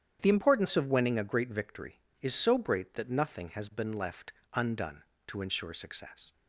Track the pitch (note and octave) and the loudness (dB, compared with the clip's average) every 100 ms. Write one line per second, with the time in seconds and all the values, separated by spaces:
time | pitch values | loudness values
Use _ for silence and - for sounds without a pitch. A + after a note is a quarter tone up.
0 | _ _ G3 G3+ C#4 B3+ F#3+ F3+ C3+ C3 | _ _ 4 6 6 4 4 2 4 4
1 | B2 A#2 G#2 B2 B2 G#2+ - - C2+ _ | 4 0 0 -2 0 -4 -6 -10 -12 _
2 | _ _ C3 - A#3 B3+ G#3+ F#2+ F#2+ - | _ _ -4 2 4 4 2 -2 -2 -8
3 | A#2+ B2+ D3+ - F2 G#2+ G#2 G#2+ A2 G#2+ | -2 0 -2 -4 -10 -8 -8 -6 -4 -4
4 | F2+ - - _ _ - A#2+ A2 E2 D2 | -6 -8 -20 _ _ -2 -2 -2 -6 -8
5 | _ _ - G#2 F#2+ - E2 E2 - - | _ _ -10 -8 -4 -6 -6 -10 -10 -12
6 | - - - _ | -14 -20 -20 _